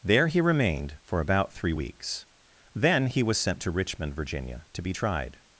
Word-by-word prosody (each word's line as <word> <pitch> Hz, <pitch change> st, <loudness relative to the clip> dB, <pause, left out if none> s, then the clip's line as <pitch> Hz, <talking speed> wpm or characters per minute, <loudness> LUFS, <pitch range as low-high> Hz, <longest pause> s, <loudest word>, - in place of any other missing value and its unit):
There 115 Hz, +11 st, +6 dB
he 175 Hz, +2 st, +4 dB
remained 95 Hz, -, +2 dB
for 85 Hz, +3 st, -2 dB
about 95 Hz, +5 st, +2 dB
three 85 Hz, -3 st, -2 dB
weeks; 75 Hz, -3 st, -5 dB, 0.5 s
then 130 Hz, 0 st, +4 dB
he 125 Hz, 0 st, +1 dB
was 110 Hz, -1 st, +2 dB
sent 90 Hz, -4 st, +1 dB
to 90 Hz, -, -2 dB
Richmond, 90 Hz, -5 st, -3 dB
Virginia, 65 Hz, -5 st, -7 dB
to -, -, -7 dB
be 95 Hz, +1 st, -4 dB
tried. 80 Hz, -, -3 dB
90 Hz, 180 wpm, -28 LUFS, 75-110 Hz, 0.5 s, There